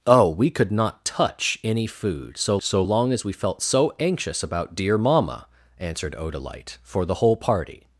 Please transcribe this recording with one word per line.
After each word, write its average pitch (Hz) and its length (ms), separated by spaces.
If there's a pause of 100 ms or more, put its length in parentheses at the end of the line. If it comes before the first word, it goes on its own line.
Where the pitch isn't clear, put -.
"Oh, 120 220
we 98 200
could 104 220
not 107 340
touch - 580
any 113 220
food 73 520
so 104 240
so 98 220
long 113 300
as 117 120
we 101 80
felt 95 300
so 135 380
anxious 170 420
about 85 320
dear 98 240
mamma!" 110 480 (320)
answered 82 400
Odalite, 73 640
for 92 240
the 90 80
whole 113 220
party. - 500 (140)